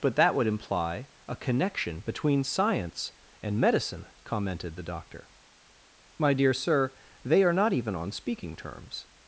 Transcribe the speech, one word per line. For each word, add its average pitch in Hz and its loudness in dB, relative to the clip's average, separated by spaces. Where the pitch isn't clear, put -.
"But 135 0
that 170 4
would 127 2
imply 98 -2
a - -6
connection 123 -2
between 139 0
Science 143 -2
and 104 0
Medicine!" 151 2
commented 92 -4
the 90 -10
doctor. 82 -10
"My 143 4
dear 135 6
sir, 139 0
they 165 4
are 175 4
not 202 2
even 117 0
on 85 -2
speaking 90 -6
terms." - -12